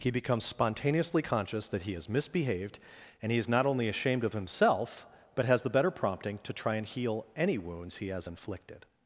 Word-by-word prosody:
He 125 - +1
becomes 125 -2 0
spontaneously 145 +9 +2
conscious 110 -8 -1
that 100 -4 -3
he 105 - -4
has 85 - -10
misbehaved, 130 - -1 0.4
and 115 +1 -1
he 120 - +4
is 115 - -1
not 125 +3 +5
only 125 -5 +2
ashamed 125 +4 +1
of 110 - 0
himself, 95 -5 +2 0.3
but 130 - +1
has 125 -1 +5
the - - -2
better 135 +7 +5
prompting 100 - -3
to - - -6
try 110 -2 -1
and 110 -1 -4
heal 110 -1 -3
any 175 +5 +2
wounds 85 0 -9
he 100 - -6
has 90 -2 -5
inflicted. 85 -1 -12
115 Hz, 200 wpm, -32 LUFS, 105-130 Hz, 0.4 s, not